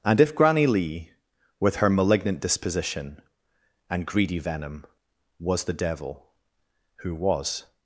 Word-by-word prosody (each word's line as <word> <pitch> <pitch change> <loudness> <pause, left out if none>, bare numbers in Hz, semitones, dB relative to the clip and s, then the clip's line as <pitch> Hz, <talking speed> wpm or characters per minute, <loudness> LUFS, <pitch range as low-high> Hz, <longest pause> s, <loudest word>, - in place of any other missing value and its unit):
And 110 +3 +3
if 150 +1 +7
Granny 155 -1 +6
Lee, 85 - -1 0.5
with - - +2
her 105 - +4
malignant 95 0 +3
disposition 70 +1 -2 0.7
and 90 0 -3
greedy 95 -3 0
venom, 75 -2 -8 0.5
was 90 +1 -1
the 90 - -3
devil, 80 -2 -6 0.7
who 90 - -7
was? 85 -4 -2
90 Hz, 120 wpm, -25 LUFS, 80-105 Hz, 0.7 s, if